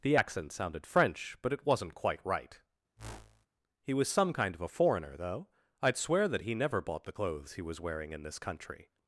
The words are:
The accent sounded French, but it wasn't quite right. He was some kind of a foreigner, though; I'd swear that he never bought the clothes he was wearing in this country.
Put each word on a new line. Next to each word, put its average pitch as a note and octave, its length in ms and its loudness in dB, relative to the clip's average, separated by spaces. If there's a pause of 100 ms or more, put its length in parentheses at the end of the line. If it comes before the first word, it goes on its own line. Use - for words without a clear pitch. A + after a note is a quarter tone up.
The C#3+ 160 6
accent F#2 380 2
sounded E2 340 -6
French, - 540 4
but B2+ 120 0
it - 120 -6
wasn't A2 300 2
quite - 300 0
right. E2+ 360 -2 (1200)
He C#3 100 -4
was C3+ 140 4
some F#3+ 260 4
kind G2 220 0
of D#2+ 60 -10
a E2+ 80 -4
foreigner, E2+ 480 2
though; F2+ 320 -4 (340)
I'd C3 140 4
swear F#3+ 320 2
that G2+ 140 -2
he A2+ 120 -2
never A#2 260 0
bought D#2+ 220 -6
the F#2+ 100 -12
clothes D#2 440 -4
he F#2 80 -8
was E2 180 -8
wearing D#2 320 -6
in D2+ 100 -10
this D2+ 160 -10
country. - 520 -10 (160)